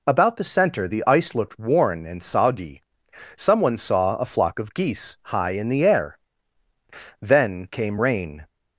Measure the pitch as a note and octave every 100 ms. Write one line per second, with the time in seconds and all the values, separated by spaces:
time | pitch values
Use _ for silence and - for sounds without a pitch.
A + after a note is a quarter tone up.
0 | - C#3 G#3+ A#3 G3 - F#3 C#3+ F#2 G#2+
1 | A2+ D3 - A#2 G2+ - A2+ D#3+ B2 E2+
2 | E2 F2 - F#2 A#2+ A#2+ E2 C#2 _ _
3 | _ - - - - A3+ D#3 A2+ - F#2+
4 | F#2 G#2 B2 - F2 - G#2+ - F3+ G2+
5 | - - - G#2 F2+ G2 A2 C3+ F3+ D#3
6 | D2+ - _ _ _ _ _ _ _ -
7 | - _ G#2+ C#3+ A#2 F2+ F#2+ - G#2+ G#2
8 | B2+ A2 E2+ D2 D#2 _ _